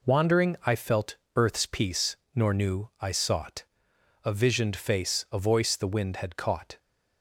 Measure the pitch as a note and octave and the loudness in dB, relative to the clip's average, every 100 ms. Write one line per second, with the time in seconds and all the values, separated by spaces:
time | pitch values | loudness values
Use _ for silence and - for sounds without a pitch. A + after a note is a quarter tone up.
0 | - C#3 E3 F3 F3+ E3+ - A#2+ - A2 | 2 2 4 4 2 0 -2 -2 0 0
1 | - - _ - A2+ - - - G2+ E2+ | 0 -14 _ 2 2 0 -6 -2 -2 0
2 | - - _ A#2+ G#2+ G2 G2+ F#2+ G#2+ _ | -4 -6 _ 0 2 2 0 -2 -8 _
3 | G2 - - F2+ D2+ - _ _ _ _ | -6 -4 0 -2 -2 -16 _ _ _ _
4 | _ _ A#2 G2+ B2 A2+ A2 F#2+ - G2 | _ _ -4 2 2 2 -2 -2 -2 -2
5 | F2 - - G#2 G2+ A2+ A2+ - G2+ G#2+ | 0 -6 -4 -2 2 2 2 -2 -2 -2
6 | F#2+ F#2 F#2+ - - F2 - - _ _ | -4 -6 -8 -6 -4 -4 -8 -20 _ _
7 | _ _ | _ _